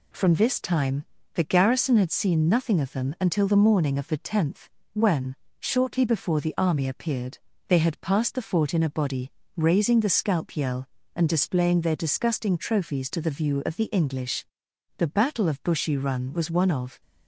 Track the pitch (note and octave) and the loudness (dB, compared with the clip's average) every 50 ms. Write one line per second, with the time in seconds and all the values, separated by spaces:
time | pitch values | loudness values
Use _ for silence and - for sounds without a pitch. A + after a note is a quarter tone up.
0 | _ _ - - - F3 E3 D#3 G#3+ C4 - - - - F3+ D3+ C#3 C3+ C3+ C#3+ | _ _ -6 0 2 2 4 4 2 0 0 -4 -4 -2 -2 0 0 0 -2 -4
1 | - - - - - _ _ - D#3 _ - F3+ F#3+ A3 B3+ B3 - - B3+ G#3+ | -6 -10 -20 -20 -20 _ _ -4 -2 _ 2 4 4 4 2 0 0 2 2 2
2 | F#3+ E3 - - - G3 E3+ D#3+ D#3 D#3+ G3+ - - - G#3 D#3+ C#3 C3 - C3+ | 2 0 -2 -2 0 0 2 2 2 2 2 0 0 0 0 0 0 -2 -4 -4
3 | B2+ C3+ D3+ _ F#3 F3+ - G#3 G3+ F#3+ G#3 G3+ G3+ A3 A3 F#3+ D#3+ C#3+ C#3 C#3 | -4 -4 -2 _ -2 0 0 0 0 2 4 4 4 4 4 2 2 0 0 -2
4 | C#3 - D#3 D3 - - - G#3+ E3 C#3 - - - - _ - - _ _ G#3+ | -2 -2 -4 -6 -4 -4 -2 0 0 -2 -4 -10 -20 -20 _ -20 -20 _ _ 0
5 | A3+ G#3 E3 C3+ C3 C3 C3 _ - - _ _ - - - B3+ B3+ B3+ - C4 | 2 2 2 0 -2 -6 -10 _ -18 -20 _ _ -10 -4 -2 -2 -2 0 0 0
6 | B3+ G#3+ A#3 - - - D#3+ D3+ C#3+ D#3 - - F#3+ F#3 E3 C#3+ C3+ C3 C3 _ | 0 0 0 -2 0 -2 -2 0 -2 -2 -2 0 0 0 2 0 -2 -4 -6 _
7 | - D#3+ C#3 B2 B2 B2+ - - _ - _ _ _ - F#3 E3+ D#3+ E3 D3+ _ | -4 -4 -4 -2 -4 -8 -10 -14 _ -20 _ _ _ 2 2 4 4 2 -2 _
8 | - - F#3+ G#3 A#3 - - C4 - - - E3+ D3+ C#3+ - E3 D#3+ D#3 - D#3+ | -2 0 0 2 0 0 -4 -6 -6 0 0 0 2 2 0 0 0 0 0 -2
9 | D3 C3+ C3+ B2+ B2+ - _ - - _ _ E3 D#3 D#3+ F3 G3+ G#3 A#3+ A#3+ A#3 | -2 -2 -2 -4 -6 -8 _ -20 -20 _ _ 0 2 2 4 2 2 4 2 2
10 | G#3+ G3 - - - G#3 F#3 E3 - - - D#3 C#3 C3 B2+ B2+ C3+ _ - - | 2 0 -2 -2 0 0 -2 -2 -4 -4 -4 -2 -2 -2 -2 -4 -8 _ -18 -20
11 | - _ _ - F3 D3+ E3+ D#3 - - - F3 F3 F3 F3 F3 D#3+ E3+ D#3+ - | -20 _ _ 0 0 0 0 -2 -2 -2 0 0 2 2 2 2 2 0 -2 -2
12 | E3 D#3 - - - A#3 A3+ - - G3+ F3+ E3 - - A3+ G#3 F3 - D3 C3+ | -2 -4 -4 -2 -2 -2 -2 -2 -2 -2 -2 -2 -2 -2 -2 -2 -2 -2 -4 -4
13 | C3 - - E3 D#3 E3 C#3+ D3 D#3 D3 C#3+ C#3 - - E3 - A3 - - F#3+ | -4 -4 -6 -4 -4 -4 -2 -2 -2 0 0 0 -2 -4 -2 -4 -4 -2 0 0
14 | D#3 C3 C3 C3 B2+ B2+ - - - _ _ _ _ _ _ _ _ _ _ - | 0 0 -2 -6 -6 -6 -8 -10 -10 _ _ _ _ _ _ _ _ _ _ -4
15 | F3 D3+ _ G3+ A#3 D4 - - G3+ E3 C#3+ - _ F3 E3 - - E3 D3 C3+ | -4 -2 _ 0 0 0 0 0 0 0 -2 -2 _ -2 -2 0 -2 -2 -2 -2
16 | C3+ C#3 C3 B2 B2+ C3 C#3 E3+ D#3+ E3 E3 F3 F#3+ F#3+ D#3+ B2+ B2+ B2+ - _ | -2 -2 -2 -2 -4 -4 -4 -4 -4 -2 0 0 2 2 0 -2 -4 -8 -12 _
17 | _ _ _ _ _ | _ _ _ _ _